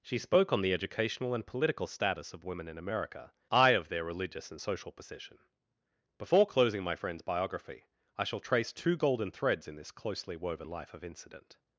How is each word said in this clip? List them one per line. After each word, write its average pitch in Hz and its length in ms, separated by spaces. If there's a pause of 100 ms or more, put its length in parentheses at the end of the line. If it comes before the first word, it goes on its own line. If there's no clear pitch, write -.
She - 160
spoke 190 340
on 110 100
the 92 120
educational 113 640
and 117 100
political 156 420
status - 460
of 80 100
women 87 240
in 80 100
America, 90 540 (180)
I 127 220
of 95 180
their 82 140
religious 85 480
and 76 80
social - 340
position. - 480 (800)
Before 190 280
closing 110 380
my 85 120
friend's 82 300
biography 90 600 (300)
I - 80
shall 104 160
trace 117 320
two - 240
golden 120 360
threads 107 360
in 76 80
this 76 160
closely 98 440
woven 82 320
life 82 280
of 87 120
incident. - 520 (220)